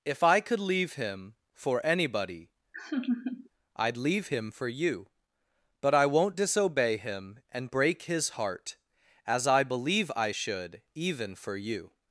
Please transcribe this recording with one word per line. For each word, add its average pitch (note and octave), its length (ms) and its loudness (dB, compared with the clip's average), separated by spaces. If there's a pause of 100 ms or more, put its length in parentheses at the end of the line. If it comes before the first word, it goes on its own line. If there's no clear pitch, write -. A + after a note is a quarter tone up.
If C#3+ 200 0
I F3 180 8
could A3+ 180 -2
leave F#3 340 0
him G2+ 420 -6 (180)
for B2 320 0
anybody, G#2 640 0 (1300)
I'd A#2 220 -2
leave E3+ 300 -2
him A2 220 -4
for B2 200 -6
you, B2+ 380 -4 (760)
but C#3 120 4
I C#3+ 120 8
won't E3+ 320 4
disobey D#3 580 2
him G2 440 -8 (100)
and B2+ 200 -8
break C#3+ 340 2
his E3 260 -2
heart, G2 480 -6 (480)
as B2 200 0
I C#3 180 6
believe C#3+ 520 0
I A2 160 0
should, F#2 540 -6 (100)
even C3+ 420 -4
for G2 220 -8
you." G2+ 360 -6 (180)